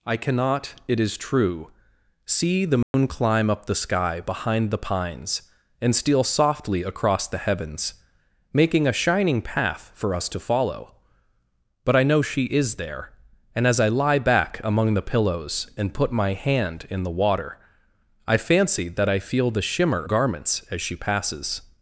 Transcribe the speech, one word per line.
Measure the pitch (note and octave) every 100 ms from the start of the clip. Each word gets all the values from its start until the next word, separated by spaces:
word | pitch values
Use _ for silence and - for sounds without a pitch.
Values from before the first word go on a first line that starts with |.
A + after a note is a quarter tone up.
I | - A#2
cannot, | - B2 C3 C#3 - - -
it | A2+
is | G#2+ -
true, | - C3+ G2 E2+ D#2 _ _ _ _ _
see | - - E3+ F#3
the | F#3+ B2+
moon | A#2+ C3+ C3+
climb | - A2+ A2 G#2+
up | G2+ -
the |
sky | G2+ - F#2 F2+ E2+
behind | - F#2+ A#2 A2 A2
the | G#2
pines | - F#2+ F2 C#2 E2 - - _ _ _
and | B2
steal | A#2 - C3+
softly | B2 - D3 D3 - F#2+
across | F#2 - A2 F#2+ -
the | F#2
heavens, | - G2 D#2 D2+ - - _ _ _ _ _
making | C#3 D#3+ E3 C#3+
a |
shining | A2+ - F#3 F#3+ A#2+
path | - - G#2+ - -
for | - G#2
us | F2+ -
to | F#2
follow; | - A#2+ A#2 C#2 - - _ _ _ _ _ _ _ _
but | -
I | C3
know | C3+ D3+
she | C#3 -
is | B2+ D3 C3 -
there, | E2 C#2 - - - _ _
and | A#2+ B2
as | A#2+
I | A2
lie | A#2+ C#3+ C#3+
back | B2 A#2 D#2 -
among | A2 G#2+ A2
the | G2+
pillows | - A#2+ G2+ E2+ D2 - - -
and | G2+
put | - D3
my | A#2 G2
hand | F#2+ C#3 C3+ F#2 E2 -
in | F#2+
the | F#2
water, | E2+ G#2 F#2 D2+ - _ _ _ _ _ _
I | - A2+
fancy | - E3+ G3 - F2
that | F2 G2+
I | G2
feel | - B2+ B2
the | G#2+
shimmer | - - F3 F#2
garments | D#2+ G#2+ C3 E2 - - -
as | F2
she | - F2
passes. | - G2+ - D2 - - - _